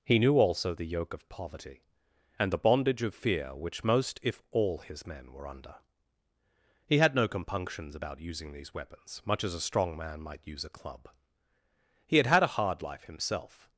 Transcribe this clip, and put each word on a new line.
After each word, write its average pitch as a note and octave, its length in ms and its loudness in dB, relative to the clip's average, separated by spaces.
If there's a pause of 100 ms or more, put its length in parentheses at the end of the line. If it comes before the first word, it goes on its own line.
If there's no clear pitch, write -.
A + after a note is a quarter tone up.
He A#2 160 6
knew C3+ 200 6
also F2+ 340 4
the E2+ 120 -6
yoke E2+ 280 -4
of - 160 -14
poverty D2+ 540 -12 (560)
and G2 140 2
the - 40 0
bondage B2+ 460 4
of G#2+ 100 -2
fear C#2+ 420 -2
which D#2+ 280 -8
most A#2+ 400 2
if - 180 -4 (100)
all G2 280 0
his - 260 -14
men C2 280 -14
were C#2 140 -12
under. C2+ 280 -14 (1120)
He D3 120 4
had D#3 140 6
no A#2+ 140 4
compunctions F2+ 680 -6
about D2 260 -10
using D#2+ 320 -10
these D2 200 -14
weapons, - 520 -14
much G#2 180 0
as F#2 100 -2
a E2+ 80 -8
strong F2 360 0
man D#2 240 -10
might D2+ 260 -14
use D#2 180 -12
a D#2 40 -14
club. - 400 -16 (1000)
He D#3 100 4
had C3+ 100 6
had E3+ 140 6
a F3 60 4
hard F#2+ 340 0
life D2 220 -10
himself. - 640 -8 (100)